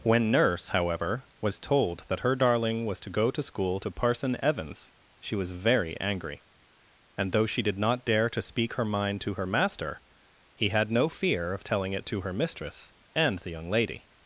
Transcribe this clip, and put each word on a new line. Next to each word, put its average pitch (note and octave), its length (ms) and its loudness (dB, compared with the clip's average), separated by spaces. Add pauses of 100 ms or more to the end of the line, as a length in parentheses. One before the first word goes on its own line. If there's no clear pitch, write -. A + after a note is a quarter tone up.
When A2+ 280 4
nurse, A#2+ 380 2
however, F2 560 0 (160)
was G#2 180 0
told G#2+ 480 0
that F#2 140 -2
her B2+ 140 2
darling A#2 500 2
was G2 160 -4
to - 100 -8
go G#2+ 180 2
to C#3+ 140 -4
school F#2+ 380 0
to G2 100 -4
Parson B2 520 0
Evans, B2 480 -2 (280)
she - 160 -6
was F#2 160 -2
very F#2 480 2
angry; E2+ 440 -4 (720)
and F#2+ 160 -2
though G#2+ 140 4
she - 160 -2
did G2 160 0
not A#2 280 0
dare A2 240 4
to A2+ 120 -2
speak - 320 -2
her A#2 120 -2
mind G2+ 360 -2
to G2+ 140 -4
her G2 100 -2
master, G#2+ 560 -2 (540)
he G#2+ 140 0
had G#2+ 200 2
no A#2 180 4
fear F#2+ 460 -2
of G2 100 -8
telling G2 300 -2
it - 140 -6
to G#2 140 -4
her F#2 120 -4
mistress - 600 -6 (220)
and D3 240 2
the F2+ 120 -8
young E2 180 -8
lady. F#2+ 380 0 (180)